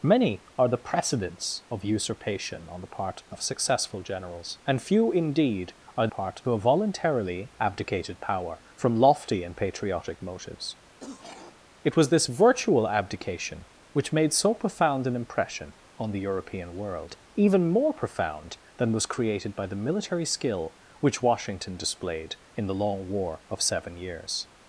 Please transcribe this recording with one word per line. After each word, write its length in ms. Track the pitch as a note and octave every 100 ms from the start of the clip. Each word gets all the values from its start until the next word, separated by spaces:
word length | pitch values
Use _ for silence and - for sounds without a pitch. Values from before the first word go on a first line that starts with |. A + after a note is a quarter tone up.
Many 420 | C#3+ A#3+ G3+ G2 - -
are 100 | B2
the 120 | A#2+
precedents 800 | - E3+ - B2+ F2+ F2 - - -
of 140 | A2
usurpation 840 | G2+ G#2+ - G#2+ - G2+ - - E2
on 140 | F2
the 60 | F#2+
part 340 | - F#2+ - -
of 120 | -
successful 600 | - - - B2+ - G2
generals, 560 | F2+ F#2+ F2+ F2 - -
and 160 | - C3
few 300 | - G3+ A3+
indeed 640 | F3+ D#3+ C#3+ C#3+ G2 F2+ - -
are 120 | - A2+
part 340 | - F#2+ -
who 100 | C3
have 100 | A2+
voluntarily 880 | A2+ D#3 G#3+ F#3 E3 C3 F#2+ F2+ B2+ -
abdicated 640 | G#2+ G2 G2 G2 E2+ F#2
power 400 | - F#2+ F2 D#2+ - -
from 240 | B2+ A2+
lofty 420 | C3 C#3+ - G2+
and 140 | E2+ E2+
patriotic 680 | G2 - G2+ F2 - E2+
motives. 540 | F#2 F2+ - E2+ - - - - C4 B3+ - - - - - -
It 140 | D3+ -
was 140 | C#3+
this 160 | E3
virtual 640 | - B2 A3+ B3 - C#3+ A2
abdication 800 | G#2 G2 G#2 - F2+ - D#2 - - -
which 200 | C#3+ -
made 220 | D#3 D#3
so 180 | - G3+
profound 540 | A#3 G3+ - D#3+ C3+ B2+
an 80 |
impression 600 | B2 A#2 - G2 - D#2 - - -
on 140 | A2
the 100 | G2+
European 540 | G2 F#2+ - G2 F2
world, 440 | F2 G#2 E2+ D#2+ - - -
even 340 | G#3 F#3+ E3+
more 240 | G3+ D4+
profound 640 | - A2+ - E2+ D2+ D#2+ - - -
than 140 | A#2+
was 140 | A2 -
created 480 | - A2+ G2+ G#2+
by 140 | G2+ F#2+
the 80 | G2
military 500 | A2+ G3 - E3+ E3
skill 480 | - C3+ F#2+ D#2+ - - -
which 220 | C#3+ -
Washington 540 | B2 A2+ - F#2+ - F2+
displayed 580 | - - F#2 D#2+ D#2+ - - -
in 100 | G2
the 80 |
long 340 | F#2+ G#2 G2+ F#2
war 340 | G2 F2+ D#2+ -
of 140 | -
seven 340 | - F2+ F#2+ F2
years. 520 | F2+ E2 - - - -